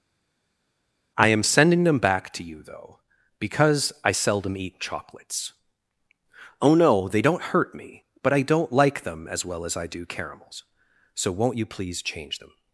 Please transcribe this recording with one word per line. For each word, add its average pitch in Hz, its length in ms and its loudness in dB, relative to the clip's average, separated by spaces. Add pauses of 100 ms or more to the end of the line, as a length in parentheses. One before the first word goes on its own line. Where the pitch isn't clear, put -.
(1160)
I 107 120 6
am 110 160 2
sending 175 400 4
them 151 140 2
back 95 340 0
to - 100 -12
you, 80 180 -14
though, - 380 -20 (400)
because 147 540 2 (100)
I 107 80 2
seldom 98 460 -2
eat 95 240 -10
chocolates. - 720 -12 (1080)
Oh, 147 140 6
no, 123 320 6
they 107 140 0
don't - 320 0
hurt 175 200 0
me, - 300 -18 (180)
but 135 120 0
I 139 100 2
don't 156 300 0
like 143 300 2
them 80 260 -10
as 87 160 -8
well 85 200 -8
as 85 120 -6
I 85 100 -6
do 87 180 -12
caramels, - 600 -14 (500)
so - 160 -4
won't 113 260 -2
you 110 80 -4
please 90 380 -10
change - 360 -12
them? - 160 -20 (180)